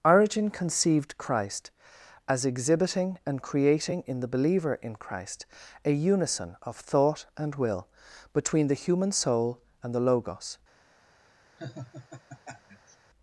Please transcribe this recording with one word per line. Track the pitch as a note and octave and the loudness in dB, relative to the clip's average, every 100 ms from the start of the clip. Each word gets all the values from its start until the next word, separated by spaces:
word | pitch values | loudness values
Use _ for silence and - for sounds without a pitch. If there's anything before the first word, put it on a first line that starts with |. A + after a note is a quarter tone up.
Origen | D#3 F#3 G#3 G#3+ G#3 | 8 6 6 0 -4
conceived | - F3 - F3 D#3 C#3+ - | -4 -4 0 2 2 0 -12
Christ | - A#2+ G2+ - - _ - - - - - | -2 -2 -2 -10 -14 _ -20 -20 -20 -16 -4
as | C3 | -2
exhibiting | C3+ B2+ B2+ E3 F#3 F#3+ F#3 F3+ - | 0 -2 2 2 2 0 -4 -6 -6
and | C#3 | -6
creating | - C#3+ C#3+ D3+ - F3+ - | -2 2 4 4 0 -6 -6
in | B2+ | -6
the | B2 | -2
believer | B2+ D3 F#3 D#3+ | 0 2 2 0
in | B2 A#2 | -4 -6
Christ | G#2+ - F#2+ G2 - - - - - | -10 -10 -10 -10 -14 -16 -20 -20 -4
a | D3 | 0
unison | D3 E3+ G3 D#3+ - E2+ F#2 | 2 2 2 0 -4 -8 -10
of | - - | -12 -12
thought | - C#3+ C#3+ D3+ - - | 0 4 4 2 -12 -8
and | D3+ C#3 | -6 -2
will | A#2+ F#2+ - _ - - - | -2 -2 -8 _ -20 -20 -4
between | D3+ - D#3+ C#3+ | -4 0 2 2
the | C#3 | 0
human | - F3 G3 | 0 0 0
soul | G3 - A#2 A#2 A#2+ _ _ | 0 0 0 0 -4 _ _
and | B2 | -4
the | A#2+ | 0
Logos. | B2 B2 G#2+ E2+ - - _ _ _ _ _ _ _ _ _ _ B2+ - B2 - - B2+ _ - - - _ G3+ _ _ _ _ | 4 2 0 -12 -14 -16 _ _ _ _ _ _ _ _ _ _ -14 -12 -14 -16 -18 -20 _ -20 -18 -20 _ -20 _ _ _ _